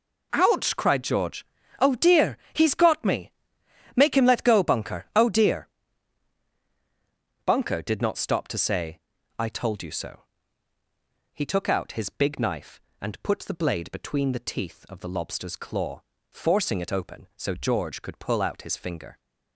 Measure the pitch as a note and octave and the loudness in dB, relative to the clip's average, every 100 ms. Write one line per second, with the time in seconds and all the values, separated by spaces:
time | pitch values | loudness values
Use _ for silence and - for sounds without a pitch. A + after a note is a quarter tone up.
0 | _ _ _ A#3+ F#4 A4 - - F#3+ C#3 | _ _ _ 2 4 2 -2 0 0 0
1 | - A2+ F2 - - _ _ - C#4+ B3+ | 0 0 -2 -6 -18 _ _ 0 0 4
2 | E4 F4 F#3 A#2 _ - D#4 - E4+ D#4 | 4 6 4 -4 _ 2 2 6 4 4
3 | G#3 A2+ F2 _ _ _ _ _ - - | 0 -2 -4 _ _ _ _ _ -6 2
4 | D4 C#4 B3 A#3+ B3 A3 E3+ A#2+ - F2 | 4 6 4 4 4 4 4 0 0 -8
5 | - G#3 A#3 G3+ G3+ F2 - _ _ _ | -2 2 4 4 2 0 -8 _ _ _
6 | _ _ _ _ _ _ _ _ _ _ | _ _ _ _ _ _ _ _ _ _
7 | _ _ _ _ - A#3+ - F2 D#2+ G#2+ | _ _ _ _ 0 0 0 -4 -2 -2
8 | A2+ - - A#2+ - G#2 - F#2+ D#2+ D#2+ | -2 -2 -2 -2 -2 -4 -2 -2 -4 -10
9 | _ _ _ - A2+ - A#2+ G#2 D#2+ - | _ _ _ -6 -6 -2 -4 -4 -8 -8
10 | - - _ _ _ _ _ _ _ _ | -10 -14 _ _ _ _ _ _ _ _
11 | _ _ _ - D3 G3 G3 A#2 - - | _ _ _ -8 -2 -2 0 -2 -2 -8
12 | G#2 _ G#2+ - A2+ D#2 - - _ _ | -8 _ -2 0 -4 -4 -12 -20 _ _
13 | G#2 - - G3+ - E3+ D3+ F#2 E2 F2+ | -10 -6 -4 -4 -4 -4 -2 -2 -6 -10
14 | - C#3+ C#3 B2 - - F#2 - - F2+ | -4 -2 0 -2 -6 -6 -8 -10 -18 -10
15 | F2+ F#2 E2+ - F2+ - - G#2 E2 C2+ | -6 -4 -6 -8 -10 -10 -6 -4 -4 -8
16 | _ _ _ - D#3+ G3+ - F#2+ F2 G2 | _ _ _ -4 0 0 0 -4 -2 -6
17 | - - F2 _ - F2 - A#2 E2+ - | -6 -16 -20 _ -6 -4 0 0 -2 -8
18 | - - - A2+ F#2+ - E2+ - F#2 E2+ | -12 -10 -4 -2 -2 -4 -10 -8 -6 -8
19 | - - _ _ _ | -12 -18 _ _ _